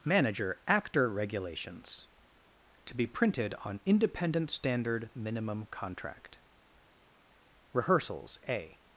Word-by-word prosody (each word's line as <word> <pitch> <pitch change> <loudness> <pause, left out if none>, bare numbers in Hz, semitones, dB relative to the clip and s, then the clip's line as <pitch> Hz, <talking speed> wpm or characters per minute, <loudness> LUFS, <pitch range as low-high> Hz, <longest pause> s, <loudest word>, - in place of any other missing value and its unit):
MANAGER 110 - +3
ACTOR 160 - +4
REGULATIONS 100 -4 -5 0.8
(To - - -10
be 120 -1 +2
printed 120 - +1
on 100 0 -6
Independent 175 -6 +3
Standard 115 -5 0
Minimum 110 -2 -4
Contract) 90 -3 -9 1.3
Rehearsals - - +2
A. - - -4
115 Hz, 85 wpm, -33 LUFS, 105-160 Hz, 1.3 s, ACTOR